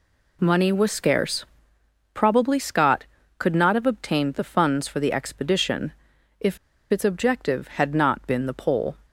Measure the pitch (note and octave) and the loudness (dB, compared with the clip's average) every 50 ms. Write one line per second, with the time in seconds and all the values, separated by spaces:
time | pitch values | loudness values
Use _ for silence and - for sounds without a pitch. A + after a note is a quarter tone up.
0 | _ _ _ _ _ _ _ _ F3+ E3+ F3 F3+ F#3 F#3+ G3 F#3+ G#3+ G#3+ - - | _ _ _ _ _ _ _ _ 2 2 4 4 2 2 2 0 0 0 -2 0
1 | - C#3+ C3+ - - - - - - _ _ _ _ _ _ _ _ _ _ _ | 0 2 2 2 0 -4 -6 -10 -10 _ _ _ _ _ _ _ _ _ _ _
2 | _ _ _ - G#3+ G#3+ G#3+ B3 B3 C4+ C#4 C#4 - - - E3+ D#3 C#3 C3 - | _ _ _ 0 2 4 4 4 2 2 -2 -2 -4 -2 0 2 4 4 4 2
3 | - _ _ _ _ _ _ _ - F3+ E3 E3+ F3 F3+ G#3 A#3 A3+ C4 A3 - | -2 _ _ _ _ _ _ _ -2 0 2 4 2 4 2 2 0 -2 -4 -4
4 | - - D#3+ D3 C#3+ C#3 C3+ - D3+ - - F3+ E3+ D3 C#3 C#3+ C#3+ - - D3 | -4 -2 0 0 0 -2 -4 -6 -8 -2 0 0 2 2 0 -2 -4 -6 -4 -2
5 | C#3+ C3 - C#3 - - - - - D3+ F#3+ F3 - - A#2+ D2 - D3+ - _ | -2 -2 -2 -2 -6 -8 -10 -8 -4 -2 -2 -2 0 -2 -4 -6 -6 -10 -12 _
6 | _ _ _ _ _ _ _ _ - G3 F#3 - _ _ _ _ _ _ G#3 G3 | _ _ _ _ _ _ _ _ -4 -4 -4 -4 _ _ _ _ _ _ -2 0
7 | - G#3 F3+ - - B3 B3+ - - - C3 B2+ C3+ - - - D3 C#3+ C#3+ D#3 | 0 -2 -2 0 0 -2 -2 0 -2 -4 -4 -4 -6 -10 -2 -2 -2 0 2 0
8 | D3+ C3+ - - - - C3 B2 C3 C3 B2+ - - E3 C#3 A2+ - - - _ | 2 2 0 -2 -4 -4 -4 -4 -4 -6 -8 -4 -2 -2 -2 0 -2 -4 -8 _
9 | _ _ | _ _